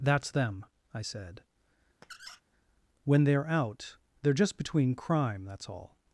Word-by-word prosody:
"That's 140 +1 +2
them," 110 -8 -2 0.3
I 115 - -8
said. 100 -4 -10 1.6
"When 145 +1 +6
they're 140 0 +3
out, 155 -10 -3 0.3
they're 145 -1 +4
just 205 +7 +2
between 135 -6 +1
crime, 125 - -1
that's 100 0 -13
all. - - -15
140 Hz, 125 wpm, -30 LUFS, 105-145 Hz, 1.6 s, When